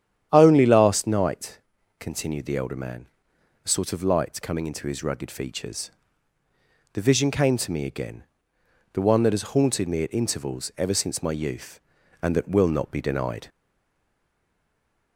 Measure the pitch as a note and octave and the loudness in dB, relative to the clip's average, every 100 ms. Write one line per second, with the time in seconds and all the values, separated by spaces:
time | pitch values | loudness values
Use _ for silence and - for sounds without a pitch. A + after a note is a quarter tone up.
0 | _ _ _ D3+ D#3+ D3+ B2 A2+ G#2+ G2+ | _ _ _ 8 8 8 8 8 6 4
1 | - G#2+ F2 - - - _ _ _ _ | -2 0 0 -4 -14 -18 _ _ _ _
2 | - D2+ D#2+ D2+ C2 C#2 B1+ C2 B1+ A#1+ | -12 -8 -6 -6 -4 -6 -4 -8 -10 -12
3 | B1 _ _ _ _ _ - - F#2 F2 | -18 _ _ _ _ _ -4 -4 -2 -2
4 | F#2 F2 C2+ - - E2 D#2+ D2 D2 C#2 | 0 0 0 -8 -6 -6 -6 -6 -8 -6
5 | D2+ C2 C2 - C2 - A#1+ G#1+ - _ | -6 -6 -10 -10 -10 -10 -12 -12 -14 _
6 | _ _ _ _ _ _ _ _ _ - | _ _ _ _ _ _ _ _ _ 0
7 | G#2+ B2+ C#3 C#3 C#3 B2 - E2 C#2 C2 | 2 2 0 2 0 0 -2 -4 -4 -8
8 | A#1 A1+ _ _ _ _ _ _ _ - | -10 -12 _ _ _ _ _ _ _ -2
9 | G2 A2 A#2 G2+ - C#3 C#3 - F2+ D#2+ | 2 4 2 0 0 2 2 0 -4 -2
10 | D#2+ A2+ A#2 E2 C#2 B1+ - - F#2 G2 | -2 -4 -4 -6 -8 -8 -12 -6 -4 -2
11 | F2+ - E2 D#2 D2+ B1 - - _ _ | -4 -6 -6 -4 -6 -8 -14 -20 _ _
12 | _ _ F2 E2 - G2 F2+ D2 C#2 D2 | _ _ -2 -2 2 2 2 0 -4 -6
13 | C#2+ C2+ B1+ A1 - _ _ _ _ _ | -4 -4 -6 -8 -14 _ _ _ _ _
14 | _ _ _ _ _ _ _ _ _ _ | _ _ _ _ _ _ _ _ _ _
15 | _ | _